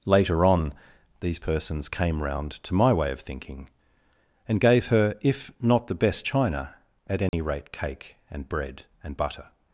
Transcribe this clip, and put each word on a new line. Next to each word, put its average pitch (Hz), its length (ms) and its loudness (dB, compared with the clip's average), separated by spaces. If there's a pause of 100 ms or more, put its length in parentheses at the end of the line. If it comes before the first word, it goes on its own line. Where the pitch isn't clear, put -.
Later 92 400 4
on, 82 280 4 (460)
these 87 200 -4
persons 78 500 -4
came 80 340 -2
round 71 280 -4 (120)
to - 100 -6
my 110 180 4
way 78 200 2
of 67 80 -8
thinking, 67 500 -14 (760)
and 110 120 0
gave 120 280 4
her, 107 340 2
if - 300 -2 (100)
not 120 260 2
the 95 80 -4
best 101 300 0
china, 78 520 -2 (320)
at 95 140 -2
any 87 200 0
rate 73 300 -6
cake - 440 -10 (140)
and 73 180 -8
bread 69 360 -6 (200)
and 71 140 -10
butter. - 280 -4 (280)